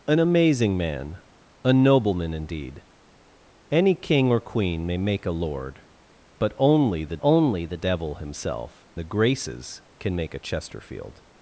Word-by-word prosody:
An 150 +1 +4
amazing 160 - +4
man! 80 -1 -5 0.5
a 130 - +4
nobleman 110 -11 +4
indeed! 75 -4 -9 0.9
any 180 +6 +5
King 140 -6 +2
or 115 -2 +3
Queen 90 -9 -3
may 90 +1 -3
make 100 +1 -2
a - - 0
Lord, 75 -5 -6 0.6
but 105 -1 -1
only 135 - +3
the 85 +2 -8
only 145 - +3
the 85 +2 -9
Devil 80 -3 -3
himself 75 -1 -9
the 85 - -7
Graces 110 - -2 0.2
can 90 - -3
make 80 -2 -5
a - - -9
Chesterfield. - - -10
95 Hz, 140 wpm, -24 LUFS, 80-135 Hz, 0.9 s, any